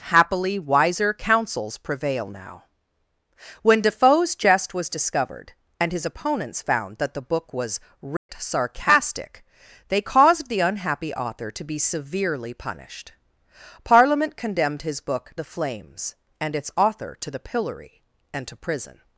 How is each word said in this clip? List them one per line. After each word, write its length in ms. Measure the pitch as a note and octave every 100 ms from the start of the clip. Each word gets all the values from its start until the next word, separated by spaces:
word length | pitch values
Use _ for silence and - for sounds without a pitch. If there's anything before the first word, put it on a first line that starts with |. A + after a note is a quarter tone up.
Happily 580 | - E3+ E3+ F#3 F#3+ G3+
wiser 540 | D3 C#3 E3 F3 G#3
counsels 640 | - - A3+ A3 - G#2+ -
prevail 500 | - C#3 C#3+ C3 G2
now. 380 | G2 F#2 F2+ _ _ _ _ _ _ _ _ - -
When 200 | A3 A3
Defoe's 540 | G#3+ - B3+ D4+ F4
jest 380 | - G#3 F#3+ -
was 160 | F3+ E3
discovered, 640 | D#3 - D3 C3 B1+ - _ _ _
and 120 | E3+
his 140 | E3+
opponents 560 | D#3 - D4 C#4+ B2+ -
found 360 | - B2 G2 G#2+
that 160 | C#3+
the 80 | D3
book 320 | B2 E3 -
was 260 | B2+ A#2+ G#2 _ _
"writ 340 | C#3 D3+ _ -
sarcastic," 1040 | - - B2 - - D4 - - - - _ _ - - _
they 120 | G3+
caused 480 | - C4 D4 E4+ C4
the 100 | G#3+
unhappy 540 | F3 G3+ F3+ C#3+ D#3
author 380 | B2 B2 - A2
to 120 | -
be 140 | D3+ D3+
severely 760 | - E3 C#3 F#3+ F#3+ C#3+ A#2
punished. 600 | B2 B2 D#2+ C2 - - _ _ _ _ - - -
Parliament 520 | - A#3 C4 D4 D#4
condemned 460 | - A3 F3 D3 D3
his 200 | D#3+ C#3+
book 320 | - B2+ -
the 140 | - D#3
flames, 640 | - D3 A2 D2+ D2 - _ _ _
and 160 | D#3
its 160 | D3 - -
author 400 | G#3 G#3 F#2 -
to 100 | -
the 100 | C3+
pillory 640 | - A#3+ F3 D#2+ D2+ _ _ _ _
and 160 | C#3+ B2+
to 80 |
prison. 460 | A#2+ - D3 - - _